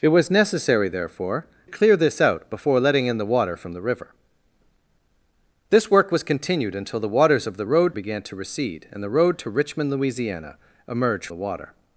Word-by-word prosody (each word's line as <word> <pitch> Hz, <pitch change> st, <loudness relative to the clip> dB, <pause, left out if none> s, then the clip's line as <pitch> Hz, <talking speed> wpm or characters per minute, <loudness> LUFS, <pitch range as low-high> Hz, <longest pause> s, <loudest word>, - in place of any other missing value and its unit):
It 155 Hz, -, +5 dB
was 170 Hz, +2 st, +4 dB
necessary, 180 Hz, -, +3 dB
therefore, 90 Hz, -2 st, -6 dB, 0.2 s
clear 210 Hz, 0 st, +5 dB
this 160 Hz, -5 st, +1 dB
out -, -, +2 dB
before 140 Hz, -4 st, +1 dB
letting 140 Hz, -1 st, +3 dB
in 120 Hz, -2 st, -1 dB
the 105 Hz, -, -4 dB
water 115 Hz, -7 st, 0 dB
from 85 Hz, 0 st, -13 dB
the 90 Hz, -, -12 dB
river. 125 Hz, -1 st, -5 dB, 1.6 s
This 215 Hz, 0 st, +5 dB
work 195 Hz, -2 st, +5 dB
was 165 Hz, -, +1 dB
continued 140 Hz, -, -2 dB
until 100 Hz, +3 st, -6 dB
the 110 Hz, -, -4 dB
waters 150 Hz, +2 st, +4 dB
of 95 Hz, -, -8 dB
the 105 Hz, -, -5 dB
road 175 Hz, -, +3 dB
began 105 Hz, -, -7 dB
to 100 Hz, -, -12 dB
recede 95 Hz, -4 st, -7 dB
and 100 Hz, -, -11 dB
the 100 Hz, -, -6 dB
road 170 Hz, +7 st, +3 dB
to -, -, -8 dB
Richmond, 145 Hz, 0 st, -2 dB
Louisiana, 120 Hz, -, -4 dB, 0.3 s
emerged 120 Hz, -5 st, -2 dB
the 85 Hz, -, -13 dB
water. 100 Hz, +4 st, -8 dB
125 Hz, 185 wpm, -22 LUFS, 100-160 Hz, 1.6 s, It